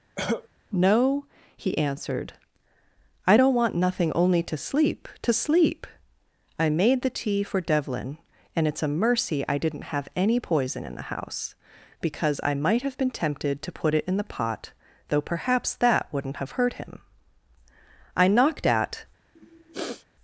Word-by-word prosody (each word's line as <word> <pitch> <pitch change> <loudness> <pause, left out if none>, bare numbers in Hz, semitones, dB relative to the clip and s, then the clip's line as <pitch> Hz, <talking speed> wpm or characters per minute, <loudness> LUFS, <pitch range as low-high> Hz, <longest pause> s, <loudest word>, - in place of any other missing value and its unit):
"'No,' 240 +10 +3 0.3
he 190 - -3
answered. 140 -2 -2 1.0
'I 210 +4 +9
don't 260 +1 +6
want 235 -6 +2
nothing 180 -2 +1
only 175 0 +3
to 160 - -4
sleep, 300 - 0
to 235 - +2
sleep!' 310 +8 +3 0.7
"I 160 -1 +3
made 225 +12 +3
the 260 - +1
tea 205 -4 -1
for 200 -1 -2
Devlin, 145 -4 -2 0.4
and 160 -2 +2
it's 150 +1 -3
a - - +1
mercy 170 - +1
I 140 - +1
didn't 155 -1 -4
have 145 -2 -3
any 220 +7 +3
poison 150 - -1
in - - -9
the - - -9
house, - - -5 0.5
because 150 -2 -1
I 145 - +2
might 185 - +2
have 275 -2 -4
been 265 -1 +1
tempted 145 - -2
to 180 - -7
put 155 -2 -1
it 155 - +2
in 185 +1 0
the 205 - -1
pot 115 - -5 0.4
though 150 0 +2
perhaps 245 +11 -1
that 240 -8 +3
wouldn't 140 -1 -4
have 135 - -7
hurt 245 0 +3
him. - - -12 1.2
I 180 - +7
knocked 250 +10 +4
at - - +1
180 Hz, 155 wpm, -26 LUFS, 150-240 Hz, 1.2 s, I